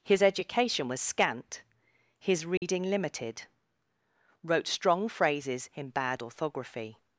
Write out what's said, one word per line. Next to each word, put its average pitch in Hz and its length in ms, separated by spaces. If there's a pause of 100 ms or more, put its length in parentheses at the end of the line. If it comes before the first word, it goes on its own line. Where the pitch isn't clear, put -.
His 196 200
education 196 640
was 127 140
scant, - 600 (560)
his 175 240
reading 180 380
limited; 180 640 (1000)
wrote 165 240
strong 190 400
phrases 143 680
in 139 160
bad 127 320
orthography. 120 800 (200)